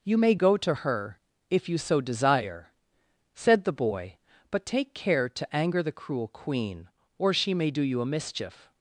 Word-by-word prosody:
"You 215 +2 +2
may 225 0 +6
go 190 +1 +5
to 175 -4 0
her, 105 -8 -3 0.3
if 185 -1 +1
you 170 - 0
so 155 -1 +1
desire," 120 - +1 0.6
said 225 -4 +5
the - - 0
boy, 95 -9 -4 0.3
"but 200 -2 -2
take 270 +2 -2
care 170 - +1
to - - -7
anger 175 +4 +1
the 155 -2 -3
cruel 125 -6 -6
Queen, 105 - -6 0.3
or 195 0 +2
she 195 +2 +2
may 160 -4 0
do 145 +1 -2
you 130 -3 0
a - - -2
mischief." 150 +4 -6
150 Hz, 185 wpm, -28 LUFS, 120-185 Hz, 0.6 s, may